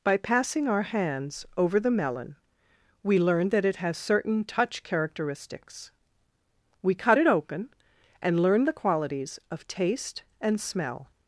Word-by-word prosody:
By 195 -1 +4
passing 250 +8 +1
our 205 -3 +2
hands 155 -11 -4
over 180 +3 +3
the 245 +3 +1
melon, 135 - -2 0.7
we 200 -1 +4
learn 175 +1 +3
that 205 -2 +2
it 195 -1 +2
has 170 -3 -4
certain 215 +3 +1
touch 235 +2 -1
characteristics. 155 -4 -6 0.9
We 190 0 +2
cut 225 +7 +5
it 315 +3 +5
open 200 - +1 0.5
and 170 -1 +2
learn 195 +7 +5
the 315 - +3
qualities 150 - -2
of 165 -4 -10
taste 195 +7 -3 0.2
and 215 -1 0
smell. 160 - -5
190 Hz, 145 wpm, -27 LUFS, 165-215 Hz, 0.9 s, cut